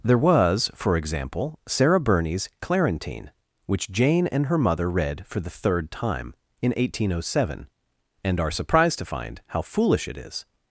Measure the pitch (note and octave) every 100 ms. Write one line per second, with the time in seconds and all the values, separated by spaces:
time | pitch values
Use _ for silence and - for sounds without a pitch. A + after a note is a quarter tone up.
0 | A2 A#2+ D#3 D#3 F2+ G2+ - - G#2+ E2+
1 | D2+ D2+ C2+ E2 C#3 D#3 - - C#3 F#3
2 | A#2+ F#2 E2 F#2 - _ - F#3 D#3 D#2
3 | - A1+ - _ _ _ - G2 - F#2
4 | C3 E3+ F3+ C#3 C#3 E3 G#2+ E2 F2 F2+
5 | D2 D2 - G#2 E2 - G#2+ F2 D#2 -
6 | A#2 C2+ A#1+ - _ _ B2 - B2+ -
7 | G#2 E2+ - D3+ G#2 C#2 - _ _ _
8 | _ _ G2 F2 D#2+ E2 E2+ D#3+ E3 -
9 | - C2 A1 - _ D#3+ - - A3+ C3
10 | - B1+ - - - _ _